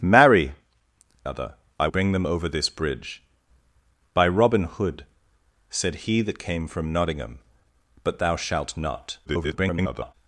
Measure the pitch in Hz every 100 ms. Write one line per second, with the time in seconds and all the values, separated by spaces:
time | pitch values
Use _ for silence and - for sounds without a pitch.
0 | 90 117 143 104 69 - _ _ _ _
1 | _ _ 69 67 60 - _ - 78 95
2 | 98 95 82 85 85 76 - - 78 62
3 | - - _ _ _ _ _ _ _ _
4 | _ - 90 92 117 113 82 - 98 71
5 | - _ _ _ _ _ _ - 92 80
6 | - 110 107 - - 85 80 90 78 82
7 | 85 76 58 62 _ _ _ _ _ _
8 | - - 87 82 - 80 73 - 78 57
9 | - - - 76 80 - 95 85 92 60
10 | 60 _